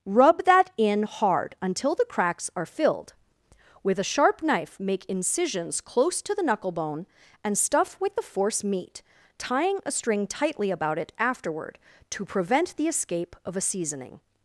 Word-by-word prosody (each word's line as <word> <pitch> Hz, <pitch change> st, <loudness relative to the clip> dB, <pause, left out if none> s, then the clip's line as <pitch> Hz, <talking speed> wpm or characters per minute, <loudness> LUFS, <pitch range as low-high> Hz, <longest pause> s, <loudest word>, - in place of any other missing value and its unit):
Rub 275 Hz, -, +6 dB
that 370 Hz, 0 st, +7 dB
in 210 Hz, -1 st, +3 dB
hard 210 Hz, -3 st, 0 dB
until 190 Hz, -, -1 dB
the -, -, +1 dB
cracks 175 Hz, -1 st, -1 dB
are 175 Hz, -2 st, -4 dB
filled. 290 Hz, -, -1 dB, 0.7 s
With 195 Hz, 0 st, 0 dB
a 195 Hz, -, 0 dB
sharp 325 Hz, -, +3 dB
knife 285 Hz, -10 st, -1 dB
make 195 Hz, -1 st, -3 dB
incisions 190 Hz, -, -1 dB
close 300 Hz, +10 st, +1 dB
to 410 Hz, -, -3 dB
the 410 Hz, -, -3 dB
knuckle 210 Hz, -, 0 dB
bone, 160 Hz, +1 st, -5 dB, 0.4 s
and 210 Hz, -1 st, -1 dB
stuff 335 Hz, +5 st, +3 dB
with 395 Hz, +2 st, -3 dB
the 465 Hz, -, -2 dB
force 200 Hz, -, -1 dB
meat, 200 Hz, -3 st, -5 dB, 0.4 s
tying 355 Hz, +10 st, 0 dB
a 285 Hz, -, -3 dB
string 205 Hz, -6 st, 0 dB
tightly 250 Hz, -5 st, -2 dB
about 155 Hz, -3 st, -2 dB
it -, -, -6 dB
afterward, 220 Hz, -9 st, -3 dB, 0.3 s
to 200 Hz, -, -5 dB
prevent 245 Hz, -, 0 dB
the 310 Hz, -1 st, 0 dB
escape 175 Hz, -, -2 dB
of 195 Hz, -1 st, -8 dB
a -, -, -1 dB
seasoning. 150 Hz, -9 st, -3 dB
210 Hz, 165 wpm, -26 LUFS, 185-310 Hz, 0.7 s, that